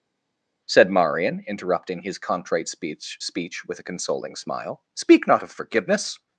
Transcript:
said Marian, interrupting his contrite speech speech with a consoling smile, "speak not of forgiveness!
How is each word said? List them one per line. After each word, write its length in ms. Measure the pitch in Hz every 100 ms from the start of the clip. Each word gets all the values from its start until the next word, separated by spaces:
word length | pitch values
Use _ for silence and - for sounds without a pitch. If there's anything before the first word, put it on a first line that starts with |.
| _ _ _ _ _ _ -
said 240 | - 101
Marian, 540 | 95 80 76 98 180 202
interrupting 560 | 101 92 85 - 87
his 160 | 95 90
contrite 500 | - 92 - 85 78
speech 520 | - 78 78 - -
speech 460 | - - 82 - -
with 140 | 82
a 40 |
consoling 520 | - 87 - 69 - -
smile, 460 | - 64 76 131 _
"speak 320 | - - 330 208
not 160 | 113
of 100 | 90
forgiveness! 680 | - 78 110 95 202 - - _